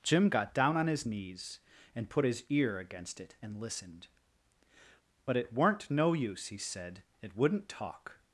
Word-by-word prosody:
Jim 180 +6 +6
got - - +1
down 140 +4 +4
on 160 0 +3
his 150 -3 0
knees, 95 -5 -7 0.3
and 115 -3 -7
put 145 - +2
his 120 -1 0
ear 135 -9 +3
against 90 0 -10
it 95 - -15
and 105 -2 -10
listened. 95 -6 -8 1.2
But 130 -1 +1
it 120 -1 -1
weren't 200 - +3
no 155 +4 +4
use; 115 - -3
he 105 -3 -11
said 90 -1 -7 0.2
it 105 -3 -13
wouldn't 200 - +2
talk. - - -10
115 Hz, 175 wpm, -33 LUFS, 95-150 Hz, 1.2 s, Jim